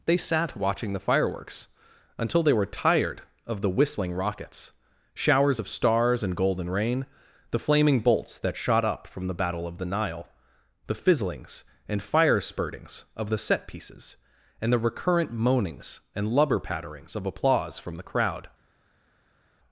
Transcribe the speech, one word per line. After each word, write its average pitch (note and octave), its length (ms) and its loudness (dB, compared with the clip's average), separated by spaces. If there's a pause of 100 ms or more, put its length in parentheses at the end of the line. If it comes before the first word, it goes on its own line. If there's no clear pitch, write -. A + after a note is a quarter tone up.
They E3+ 120 4
sat E3 380 0
watching G2 380 0
the G2 60 -2
fireworks - 680 0 (500)
until D#3+ 260 2
they D#3 100 6
were G#2+ 120 4
tired A2 560 0 (240)
of G#2 160 -4
the G2+ 80 2
whistling F#2 440 2
rockets, F#2 580 -6 (420)
showers C#3 480 2
of G2+ 100 -4
stars A#2 540 2
and F2+ 140 0
golden F2+ 320 0
rain, A#2 360 -2 (460)
the - 80 0
flaming D3+ 420 4
bolts - 380 2
that - 180 -2
shot A2+ 280 2
up - 220 -4
from F#2 200 -6
the F2+ 80 -2
Battle F2 320 -2
of E2+ 120 -8
the F#2 60 -4
Nile, F2 440 -4 (580)
the A2 80 0
fizzlings F#2+ 720 0 (220)
and G#2 140 -2
fire D3+ 400 4
spurtings - 640 -6 (120)
of G#2+ 120 -4
the A2 80 0
set - 300 -2
pieces - 500 -12 (440)
and A#2 120 2
the A#2+ 60 2
recurrent E3 520 0
moanings A2+ 720 0 (140)
and G#2 120 -2
lubber B2+ 320 2
patterings D#2 560 -8
of G2 100 -6
applause F#2+ 540 0
from E2 160 -8
the E2+ 80 -10
crowd. G2+ 460 -2 (1200)